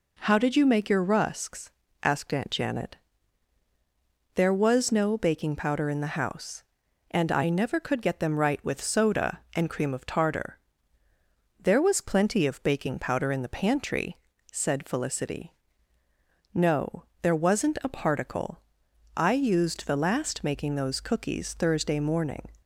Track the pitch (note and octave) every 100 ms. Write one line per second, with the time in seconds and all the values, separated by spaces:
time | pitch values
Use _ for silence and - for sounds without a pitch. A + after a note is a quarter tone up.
0 | _ _ - G#3+ B3 C#4+ C#4 A3 G#3 G3
1 | F3+ G#3+ - - - - - _ _ _
2 | - C#3+ - C#3+ - - A#2 A#2 A#2 -
3 | _ _ _ _ _ _ _ _ _ _
4 | _ _ _ - F#3 F#3+ G#3+ B3 B3 G#3+
5 | G#3 A3 F3 D#3 D#3 D3 D3+ D3 D3 D3
6 | D3 E3 A#2+ - - - _ _ _ _
7 | _ E3+ E3 D3 E3 F3 A#3 E4 - C4+
8 | F3+ - D#3+ D3+ D3+ C#3+ - C3+ - G#3+
9 | A3 G3 - - _ - E3 - D3 B2+
10 | - - D#3+ - - - _ _ _ _
11 | _ _ _ _ _ _ - A3+ F#4 G4
12 | - G3 G#3+ A3 C#3+ - D3+ C#3+ C#3 -
13 | - B2+ C3+ C3+ B2 - G3 C#4 - -
14 | - - _ _ _ - - C#3 - C3
15 | C3 - C3+ - E3 _ _ _ _ _
16 | _ _ _ _ _ - F3 D3 - F3+
17 | _ _ E3+ D#3+ E3+ G#3 D4+ D4+ C4 -
18 | E3 C#3+ B2+ - - - _ _ _ _
19 | _ - E3+ C4 C4 F3 E3+ - - C#3+
20 | E3 B3+ D#4 - D#3 C#3+ D3 C#3+ C3+ C3+
21 | - A3+ - - - - E3 D#3 - D3
22 | D3 E3 D3+ - - -